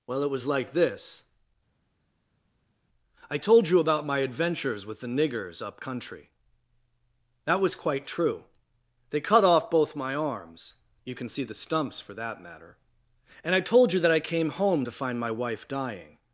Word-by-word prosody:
Well, 130 +3 -3
it 145 - -1
was 135 -1 -3
like 135 -3 -2
this. - - 0 2.1
I - - -2
told 225 -3 +6
you 180 +1 +6
about 155 -2 +1
my 140 -1 0
adventures 135 - -2
with 110 0 -11
the 125 - -9
niggers 120 - -2
up 100 - -11
country. 125 -3 -8 1.1
That 175 +3 +2
was 185 - +3
quite 140 -4 -3
true. 170 - -1 0.7
They 150 - -1
cut 210 +6 +6
off 170 -3 +5
both 155 -2 +2
my 135 -1 -4
arms 100 - -5 0.3
you 125 - -9
can 120 -1 -9
see 135 +4 +1
the 110 -2 -11
stumps 160 -5 0
for - - -15
that 115 -4 -8
matter. 85 0 -19 0.7
And 180 +3 +2
I 185 - +5
told 245 +4 +6
you 185 - +2
that 170 -1 +5
I 160 - +5
came 165 0 -1
home 175 -5 +1
to 120 - -6
find 125 0 -4
my 120 0 -3
wife 115 -1 -5
dying. 135 -3 -7
140 Hz, 175 wpm, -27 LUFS, 120-165 Hz, 2.1 s, told